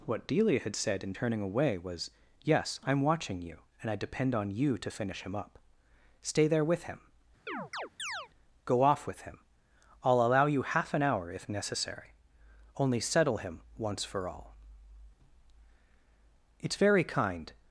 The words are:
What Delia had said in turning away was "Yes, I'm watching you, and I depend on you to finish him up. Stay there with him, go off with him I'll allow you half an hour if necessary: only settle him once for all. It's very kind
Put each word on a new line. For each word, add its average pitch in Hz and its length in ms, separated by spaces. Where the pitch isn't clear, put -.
What 110 220
Delia 175 320
had 101 160
said 98 280
in 95 100
turning 113 300
away 104 360
was 87 340
"Yes, - 420
I'm 139 160
watching 143 400
you, 85 200
and 117 80
I 107 60
depend 123 400
on 101 200
you 127 220
to - 140
finish 95 340
him 95 120
up. - 240
Stay - 260
there 156 180
with 170 200
him, - 160
go 127 160
off 139 240
with - 160
him - 180
I'll 127 180
allow 131 240
you 143 160
half - 300
an 151 100
hour 101 300
if 92 160
necessary: - 640
only 127 240
settle 143 380
him 82 240
once 104 260
for 92 240
all. - 260
It's - 160
very 196 280
kind 92 500